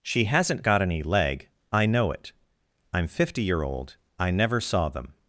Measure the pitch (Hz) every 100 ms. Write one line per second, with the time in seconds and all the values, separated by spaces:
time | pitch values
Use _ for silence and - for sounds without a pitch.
0 | - 120 107 151 180 143 110 101 95 82
1 | 76 98 73 69 - _ _ 107 107 120
2 | 98 - - _ _ _ _ _ _ 90
3 | 82 - 170 - 98 85 71 65 67 -
4 | _ - 90 90 113 120 - 98 78 69
5 | 67 _